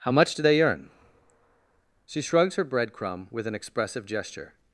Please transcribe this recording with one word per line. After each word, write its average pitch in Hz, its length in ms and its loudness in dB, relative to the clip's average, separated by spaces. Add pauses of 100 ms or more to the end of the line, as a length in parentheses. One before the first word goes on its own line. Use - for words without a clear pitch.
How 123 100 0
much 151 240 6
do - 80 -6
they 151 220 6
earn? 92 300 0 (1120)
She - 160 -6
shrugs 170 320 2
her 196 100 -2
breadcrumb 107 680 -4
with 113 160 -8
an 107 80 -4
expressive 107 500 -6
gesture. 98 500 -10 (180)